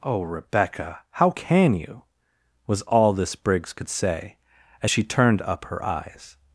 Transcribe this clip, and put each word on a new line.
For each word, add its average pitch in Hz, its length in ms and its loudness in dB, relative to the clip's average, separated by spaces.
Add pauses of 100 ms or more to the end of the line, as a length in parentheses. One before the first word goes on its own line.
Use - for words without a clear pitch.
"Oh, 117 200 -2
Rebecca, 82 760 -4 (120)
how 180 200 4
can 175 440 2
you" - 300 -6 (640)
was 98 160 -2
all 110 300 4
this 95 220 -2
Briggs 92 380 -2
could - 160 -12
say 87 480 -6 (460)
as 110 80 0
she 110 160 0
turned 117 380 2
up - 240 -6
her - 180 -10
eyes. - 520 -10 (180)